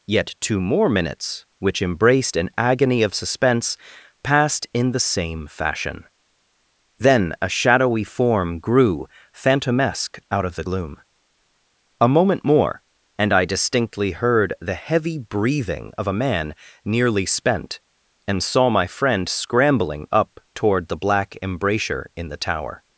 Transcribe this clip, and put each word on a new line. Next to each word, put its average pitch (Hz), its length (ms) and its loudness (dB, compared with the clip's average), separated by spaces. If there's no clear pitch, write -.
Yet 101 340 0
two 104 180 0
more 151 300 2
minutes, - 560 -4
which 95 220 -2
embraced 110 540 2
an 82 220 -2
agony 123 460 2
of 101 100 0
suspense, - 640 -2
passed 147 500 0
in 123 180 0
the 123 80 -4
same 82 460 -4
fashion; - 600 -6
then 110 420 2
a 92 80 -2
shadowy 123 560 2
form 98 560 0
grew, 107 480 2
phantomesque, 131 880 -2
out 101 140 0
of 90 100 -6
the 82 80 -6
gloom; 87 380 -6
a 120 100 4
moment 170 360 4
more, 135 380 2
and 101 140 2
I 92 140 4
distinctly 101 640 -2
heard 107 500 0
the 90 140 -6
heavy 160 440 -4
breathing 104 800 -2
of 101 100 -4
a 98 140 -2
man 87 340 -2
nearly 110 400 2
spent, - 560 -4
and 95 160 -2
saw 127 280 2
my 95 180 2
friend 104 400 -2
scrambling 104 840 0
up - 280 0
toward 95 320 0
the 90 80 -4
black 98 440 -2
embrasure 95 760 -4
in 85 140 -8
the 71 80 -10
tower. 78 460 -6